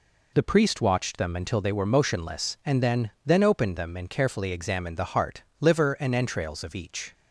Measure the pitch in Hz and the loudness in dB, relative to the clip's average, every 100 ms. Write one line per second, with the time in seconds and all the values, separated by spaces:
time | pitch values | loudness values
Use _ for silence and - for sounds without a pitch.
0 | _ _ _ 151 - 202 220 - 107 92 | _ _ _ 0 4 4 4 2 2 2
1 | - - 90 87 90 110 98 104 98 135 | 0 -4 -4 -4 -2 0 0 0 2 2
2 | 151 87 82 80 - - - 131 120 120 | 2 -2 -6 -6 -8 -6 -2 0 2 0
3 | 110 _ 139 180 208 - 110 87 85 87 | -2 _ 2 4 4 2 -2 -2 -6 -8
4 | 90 - 135 - 98 87 - 92 87 82 | -8 -2 -2 0 -4 -4 -2 -2 -2 -6
5 | 90 120 82 - _ _ 151 165 147 139 | -2 -2 -2 -6 _ _ 2 4 2 0
6 | 135 123 123 - 78 76 85 95 82 - | 0 0 0 -2 -6 -6 -8 -8 -8 -12
7 | - _ _ | -12 _ _